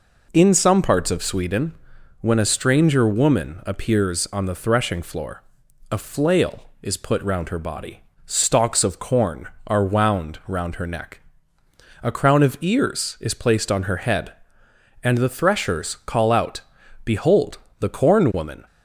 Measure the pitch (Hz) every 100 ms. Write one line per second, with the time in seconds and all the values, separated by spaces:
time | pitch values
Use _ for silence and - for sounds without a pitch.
0 | _ _ _ 160 196 180 180 190 - 92
1 | - 87 - 95 90 98 160 - - -
2 | - - 107 113 104 - 127 135 160 139
3 | 113 104 151 113 67 85 - 95 - 107
4 | 95 87 - 101 92 90 113 117 - 87
5 | - 87 69 - - _ _ _ - 107
6 | - - 151 180 95 - - _ - -
7 | - 113 98 92 80 87 82 78 - -
8 | _ _ - - - 127 117 - 104 -
9 | - 123 101 69 - - - 104 95 107
10 | 107 101 78 78 - 92 87 - 87 82
11 | - - - _ _ _ _ _ - -
12 | 120 - 139 147 143 - 170 247 - -
13 | - - 113 - 123 110 - 98 95 87
14 | - 95 - - - _ _ _ _ -
15 | 123 120 127 - 175 202 - 80 - -
16 | - 120 110 117 90 - _ _ - -
17 | - 110 156 196 - - _ _ 98 -
18 | 135 214 147 90 78 67 - _